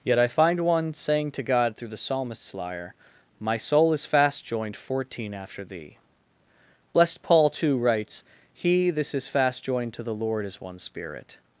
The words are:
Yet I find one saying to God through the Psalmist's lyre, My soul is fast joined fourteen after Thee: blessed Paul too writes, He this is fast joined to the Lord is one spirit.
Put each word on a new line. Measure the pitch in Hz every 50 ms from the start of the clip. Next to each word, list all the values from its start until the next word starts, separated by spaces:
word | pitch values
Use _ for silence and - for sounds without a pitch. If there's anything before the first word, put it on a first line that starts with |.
| _
Yet | 131 120 120
I | 123
find | 120 - - 156 170 175 175
one | 170 170 170 165 160 160 156
saying | - - - 151 151 151 147
to | - - 120
God | 131 131 123 120 117 110
through | - 120 107
the | 107
Psalmist's | 104 - - 135 135 131 120 113 - - - -
lyre, | 95 90 90 90 87 87 87 - _ _ - _ _ _ _ _ _
My | 107 110 113
soul | 110 - - 147 151 165 165 160
is | 147 -
fast | - - 147 143 143 - - -
joined | - 120 110 110 107 -
fourteen | - - - 131 135 127 _ - - 113 104
after | 101 98 95 - - - 98
Thee: | 90 98 85 78 73 - _ _ _ _ _ _ _ _ _ _ _ _ _ _ _ _ _ _ _
blessed | _ 165 170 165 - -
Paul | - - 170 160 151 147
too | 147 - 165 151 139
writes, | 123 120 120 113 110 107 - - - - _ - _ _ _ _
He | - - 175 180 185 180 180
this | 160 151 147 - -
is | 139 -
fast | - - 143 131 127 127 - -
joined | - 127 123 120 117 -
to | - 113
the | 113 110
Lord | 107 113 110 110 110 104
is | 98 92 -
one | 92 92 90 90
spirit. | - - _ - 85 78 73 60 - - - _ _ _ _ _